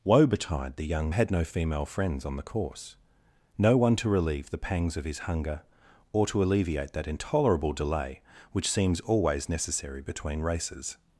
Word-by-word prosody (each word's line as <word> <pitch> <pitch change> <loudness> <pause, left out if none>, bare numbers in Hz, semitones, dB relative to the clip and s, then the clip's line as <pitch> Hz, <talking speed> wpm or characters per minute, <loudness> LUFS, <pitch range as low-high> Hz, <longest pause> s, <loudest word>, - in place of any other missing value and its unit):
Woe 155 - +9
betide 80 - -2
the 80 - -5
young 80 0 -1
had 110 +6 +2
no 85 -3 +2
female 80 -3 -2
friends 85 -9 -3
on 70 -2 -5
the 70 - -7
course - - -6 0.6
no 110 +5 +7
one 120 -2 +6
to 110 0 0
relieve 80 -8 +1
the - - -5
pangs 85 -3 -2
of - - -5
his 75 -2 -5
hunger, 80 -2 -4 0.5
or 105 0 +4
to 100 -1 +1
alleviate 85 -7 +1
that 75 - -5
intolerable 80 - +2
delay 75 -3 -3 0.3
which - - 0
seems 90 -4 +2
always 75 -11 +1
necessary 70 -5 -2
between 75 +2 -6
races. 85 0 -3
80 Hz, 170 wpm, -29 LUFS, 75-95 Hz, 0.6 s, Woe